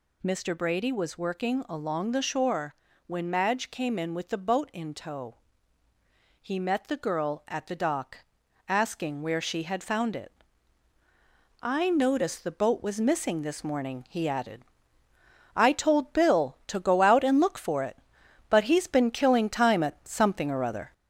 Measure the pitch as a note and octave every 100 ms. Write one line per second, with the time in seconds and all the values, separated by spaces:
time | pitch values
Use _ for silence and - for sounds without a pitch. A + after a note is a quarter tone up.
0 | _ _ F#3 F#3 - E3+ E3+ F3 A#3+ B3
1 | E3 - F3 F3 A#3+ B3+ - D#3+ D3+ D#3
2 | G#3 C4 C4 C4+ B3+ F3+ D3 _ _ _
3 | - F3 F3 F3+ G3 B3+ - - B3+ G#3
4 | E3 E3+ - A3 F#3+ B3 D4 F3 D#3+ D3
5 | - C#3+ A#2+ _ _ _ _ _ _ _
6 | _ _ _ _ - F#3+ F#3 G3+ - D4
7 | A3+ E3 D3 D3 - D#3+ - F3 E3+ C#3+
8 | B2+ - _ _ _ _ - G3 A3 -
9 | D#3+ C#3+ D#3 D#3+ - E3+ D#3+ F#3+ - G#3+
10 | A#3 D#3 G#2 _ _ _ _ _ _ _
11 | _ _ _ _ _ _ A#3+ C#4 F#4 E4+
12 | B3+ C4+ E3 - F3 D#3+ G#3+ A#3+ G3+ G#3
13 | A3+ E4+ - E3+ D3+ - D#3 D3 C3+ B2+
14 | B2 F3 D#3+ C3+ A#2 A2 _ _ _ _
15 | _ _ _ _ _ - A#3 D4+ D#4 D4
16 | C4+ - E4 F3+ C3 - - G3 F#3+ F3+
17 | F#3+ B3 C4+ C4+ F4+ - - D3 C3 -
18 | _ _ _ _ _ G#3+ G#3 F4 - C4
19 | A#3+ - C4+ B3 G#3+ - A#3 G3+ D3 -
20 | - - G#3+ F#3 C#3+ C3+ B2 A2+ - _